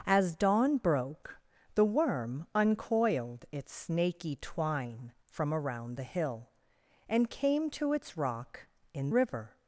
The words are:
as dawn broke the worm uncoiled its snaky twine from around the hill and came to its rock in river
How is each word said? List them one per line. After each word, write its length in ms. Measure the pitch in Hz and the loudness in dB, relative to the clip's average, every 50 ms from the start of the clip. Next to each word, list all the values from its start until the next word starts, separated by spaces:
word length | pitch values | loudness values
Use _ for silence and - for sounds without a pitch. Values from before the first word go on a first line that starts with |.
| - | 2
as 300 | 185 196 196 190 175 160 | 4 4 4 4 2 0
dawn 420 | _ 208 190 202 220 247 285 302 | _ 2 4 4 4 4 2 2
broke 580 | 247 - 180 151 135 127 135 - - _ - - - _ _ _ _ _ _ - | 2 2 2 2 2 0 -4 -8 -12 _ -16 -16 -16 _ _ _ _ _ _ 2
the 100 | - 214 | 2 2
worm 640 | 208 208 277 330 269 170 127 113 117 123 143 165 _ _ | 4 4 2 2 2 2 0 -2 -4 -4 -6 -8 _ _
uncoiled 920 | 208 208 214 220 214 - - 226 226 233 226 175 127 117 120 120 120 - - | 2 4 4 2 2 0 -2 0 2 2 2 2 0 -2 -6 -10 -14 -14 -10
its 200 | - 143 - - | -10 -10 -10 -10
snaky 640 | - - - - 165 170 175 180 175 - - 156 143 | -16 -14 -6 -2 0 2 2 0 0 -2 -6 -6 -6
twine 800 | - - - - - 156 156 156 143 127 120 113 113 123 123 _ _ _ | -6 -8 -8 -4 -2 -2 0 0 -2 -4 -6 -8 -12 -14 -16 _ _ _
from 260 | _ - - 156 147 156 | _ -4 -2 -2 0 0
around 420 | 160 143 139 120 117 117 120 123 | 0 -2 -4 -4 -4 -8 -8 -6
the 80 | 117 123 | -8 -8
hill 460 | - - 185 160 139 120 113 117 _ _ _ _ _ _ _ _ _ _ _ _ | -6 -4 -2 -2 -2 -4 -6 -12 _ _ _ _ _ _ _ _ _ _ _ _
and 220 | - 220 233 240 233 | 0 2 2 2 0
came 400 | - - - 277 285 302 320 302 | -2 0 2 2 2 2 0 -2
to 240 | - - 302 285 294 | -2 -2 0 0 0
its 240 | 294 - - - | -2 -4 -6 -4
rock 500 | 165 147 131 117 113 123 - - - - _ _ _ _ _ - | -2 -2 0 -2 -4 -10 -12 -16 -20 -20 _ _ _ _ _ -6
in 160 | 139 135 143 | -4 -2 2
river 460 | 202 247 254 - - 117 110 113 _ _ _ | 2 2 2 2 -2 -8 -8 -10 _ _ _